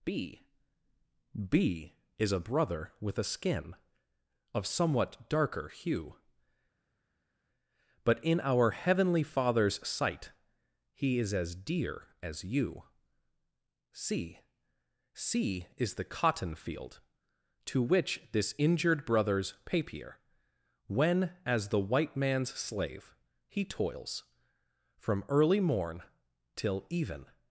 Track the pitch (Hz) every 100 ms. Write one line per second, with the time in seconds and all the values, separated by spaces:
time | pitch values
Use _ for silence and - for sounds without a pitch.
0 | - 190 90 - _ _ _ _ _ _
1 | _ _ _ - 95 170 160 82 78 _
2 | _ - 107 95 87 139 147 82 - _
3 | 107 107 107 - 185 107 80 - _ _
4 | _ _ _ _ _ 117 - - 170 131
5 | 95 - - 156 147 - 76 - 175 113
6 | 71 - _ _ _ _ _ _ _ _
7 | _ _ _ _ _ _ _ _ _ _
8 | - 117 160 165 135 123 113 - 180 185
9 | 185 170 147 - 123 117 101 - - -
10 | 113 80 - _ _ _ _ _ _ _
11 | 139 123 104 101 85 87 98 175 90 50
12 | - _ 87 76 92 135 98 - - _
13 | _ _ _ _ _ _ _ _ _ -
14 | - 208 82 - _ _ _ _ _ _
15 | _ - - 240 143 90 - - 113 -
16 | 95 - 165 - 87 78 - 73 64 -
17 | _ _ _ _ _ _ - 131 123 185
18 | - - - 110 98 - 151 170 175 156
19 | 139 113 104 98 95 - - 175 147 76
20 | 60 - _ _ _ _ _ _ - 101
21 | 160 180 180 - - 117 104 107 98 131
22 | 165 139 139 131 127 - - 104 78 -
23 | - _ _ _ _ 202 196 - 90 65
24 | - - _ _ _ _ _ _ _ _
25 | - 101 - 143 156 202 180 110 82 85
26 | - _ _ _ _ - 107 95 - 170
27 | 123 73 67 _ _